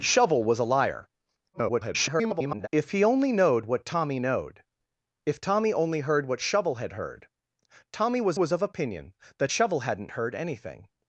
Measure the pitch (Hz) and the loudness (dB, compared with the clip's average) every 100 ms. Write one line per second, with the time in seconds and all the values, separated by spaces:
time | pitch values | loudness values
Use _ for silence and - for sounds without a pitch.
0 | - 247 233 139 110 117 117 135 113 62 | 4 4 6 4 4 2 2 2 2 -2
1 | - _ _ _ _ - 113 117 110 87 | -14 _ _ _ _ -4 0 0 -2 -2
2 | - 156 226 175 143 107 - 151 147 196 | 0 0 0 -2 -4 -6 0 -2 0 2
3 | 208 269 277 214 180 120 107 123 - 170 | 4 4 2 4 4 2 0 -4 -2 -4
4 | 151 131 127 120 73 - _ _ _ _ | -2 -2 0 -2 -4 -16 _ _ _ _
5 | _ _ - 143 - 208 220 - 165 160 | _ _ -6 -4 -2 0 2 0 0 -2
6 | 135 147 135 123 - 202 175 117 104 101 | 0 0 0 -4 0 0 0 -4 -8 -8
7 | 78 60 - _ _ _ _ - _ - | -10 -10 -20 _ _ _ _ -20 _ -4
8 | 226 247 208 165 165 170 196 - 135 87 | -2 2 0 2 0 2 0 -2 -4 -6
9 | 69 _ - _ 139 - 226 165 117 101 | -12 _ -20 _ -2 2 2 0 -2 -4
10 | 101 - 117 101 170 120 90 64 101 _ | -6 -6 -4 -4 -8 -8 -12 -16 -20 _